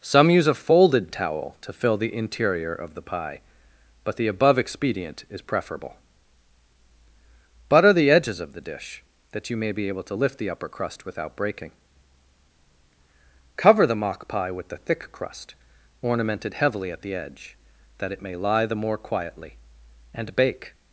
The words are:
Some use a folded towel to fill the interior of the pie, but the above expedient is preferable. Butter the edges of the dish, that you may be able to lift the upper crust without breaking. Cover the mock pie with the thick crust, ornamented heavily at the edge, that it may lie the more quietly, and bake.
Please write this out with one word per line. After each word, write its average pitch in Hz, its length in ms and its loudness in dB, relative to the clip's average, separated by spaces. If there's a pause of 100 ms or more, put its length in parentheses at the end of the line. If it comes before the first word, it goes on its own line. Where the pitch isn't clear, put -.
Some 151 300 6
use 175 160 6
a 143 80 2
folded 151 560 4
towel 78 500 -6
to - 100 -12
fill 113 240 0
the 110 180 -4
interior 101 600 -4
of 78 220 -12
the 85 80 -14
pie, 78 380 -8 (640)
but - 140 -6
the 117 80 -2
above 123 320 4
expedient 101 720 -4
is 98 140 -12
preferable. - 540 -6 (1700)
Butter 175 240 8
the 160 160 4
edges 139 300 4
of 82 140 -10
the 87 80 -14
dish, - 420 -14 (280)
that - 200 -8
you 113 60 -2
may 110 140 -2
be 104 160 -4
able 95 160 -4
to 98 120 -6
lift 123 260 -2
the 104 100 -4
upper 80 200 -8
crust - 360 -10
without 82 300 -10
breaking. 104 360 -6 (1900)
Cover 208 280 8
the 113 100 0
mock 101 340 -4
pie 92 220 -4
with 90 180 -8
the - 80 -10
thick - 340 -6
crust, - 440 -14 (460)
ornamented 113 520 -2
heavily 104 380 -2
at 80 100 -12
the 98 120 -8
edge, 73 440 -12 (400)
that 95 160 -6
it 95 80 -10
may 92 160 -8
lie 104 280 2
the 110 100 -4
more 110 220 -2
quietly, 82 600 -8 (560)
and 107 200 -8
bake. - 420 0 (180)